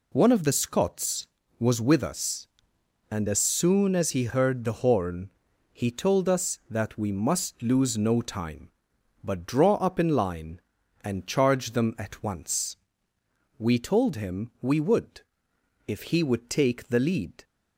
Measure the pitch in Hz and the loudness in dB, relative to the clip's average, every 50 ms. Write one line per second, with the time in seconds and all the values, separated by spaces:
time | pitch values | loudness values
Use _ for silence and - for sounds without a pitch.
0 | _ _ - 131 185 240 254 208 156 143 131 - - - - 214 117 - - - | _ _ 2 4 6 6 6 4 2 0 0 0 -2 -2 0 0 0 0 -2 -6
1 | - - - - - _ _ _ _ _ _ _ 117 120 127 113 110 127 160 143 | -6 -6 -6 -6 -10 _ _ _ _ _ _ _ 2 2 2 2 4 4 4 4
2 | 110 76 67 - - - - - - _ _ _ _ _ _ _ _ _ _ _ | 2 -4 -6 -6 -6 -6 -6 -8 -12 _ _ _ _ _ _ _ _ _ _ _
3 | _ _ 110 107 107 107 104 - - - - - - 175 190 202 202 190 185 180 | _ _ -4 -2 -2 0 0 0 0 0 0 0 2 2 2 4 2 2 2 0
4 | 160 - - 131 123 110 - 131 131 131 127 127 113 117 117 - - 123 120 101 | 0 0 -2 -2 -2 0 0 0 0 0 0 -2 -4 -6 -4 0 4 4 4 4
5 | 87 87 90 87 95 104 _ _ _ _ _ _ _ _ _ - 120 120 120 - | 2 -2 -6 -8 -10 -12 _ _ _ _ _ _ _ _ _ -4 -4 -4 -2 0
6 | - 190 196 190 180 185 185 180 - - - - _ _ 107 113 110 - - - | 0 2 2 2 2 0 0 0 -2 -6 -6 -8 _ _ -4 -4 -4 -4 -4 -4
7 | 107 104 98 95 107 131 175 - - - _ _ 123 113 127 131 135 123 113 110 | -2 -2 -2 0 0 0 0 0 -2 -8 _ _ -2 2 2 2 2 2 0 0
8 | 104 110 117 120 113 - - 101 82 80 76 73 73 - _ _ _ _ _ _ | 2 2 2 0 0 -4 -8 -8 -8 -8 -10 -14 -18 -20 _ _ _ _ _ _
9 | _ _ _ _ - 98 98 87 85 - - 127 160 202 208 - 185 180 180 - | _ _ _ _ -6 -6 -6 -6 -6 -2 2 4 4 4 4 2 0 -2 0 0
10 | 170 165 151 123 101 92 87 80 78 80 82 - _ _ _ _ _ _ _ _ | 0 2 2 0 0 -2 -4 -8 -10 -12 -14 -16 _ _ _ _ _ _ _ _
11 | - 104 101 95 - - - 139 135 135 135 131 123 113 110 123 117 113 110 - | -8 -6 -6 -6 -6 -4 0 2 4 4 4 2 -2 -4 -2 0 0 0 -2 -6
12 | 95 - - - - 107 92 80 - - - - - - - _ _ _ _ _ | -10 -12 -12 -8 -8 -8 -8 -8 -8 -6 -6 -6 -6 -8 -10 _ _ _ _ _
13 | _ _ _ _ _ _ _ _ _ _ _ _ 107 117 123 120 120 - 196 220 | _ _ _ _ _ _ _ _ _ _ _ _ 0 2 2 2 0 2 2 2
14 | 269 233 143 107 104 90 90 95 113 117 _ _ - 127 147 156 147 180 233 185 | 2 2 -2 -4 -6 -4 -4 -6 -8 -8 _ _ -2 0 0 0 2 2 0 0
15 | - - _ - _ _ _ _ _ _ _ _ _ _ _ _ _ - 107 - | 0 -4 _ -20 _ _ _ _ _ _ _ _ _ _ _ _ _ -8 -8 -8
16 | - - 160 170 165 135 120 117 - _ - - 143 123 120 - - _ 120 120 | -4 -2 0 0 2 2 0 -2 -2 _ 0 2 2 2 0 -2 -6 _ 0 0
17 | 131 160 190 139 90 80 - - _ _ _ _ _ _ _ | 0 0 -2 -2 -4 -6 -12 -20 _ _ _ _ _ _ _